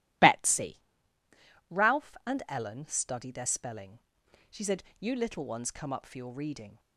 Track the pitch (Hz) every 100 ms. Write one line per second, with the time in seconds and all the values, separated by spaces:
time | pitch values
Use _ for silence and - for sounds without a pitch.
0 | _ _ 165 - - - 98 - _ _
1 | _ _ _ - - - _ 175 220 285
2 | - - - 269 - 135 107 117 156 -
3 | - 123 127 127 123 - 127 110 98 110
4 | _ _ _ - _ - 202 185 - -
5 | 208 254 233 - 131 113 120 - 147 131
6 | - 127 123 123 151 139 101 104 _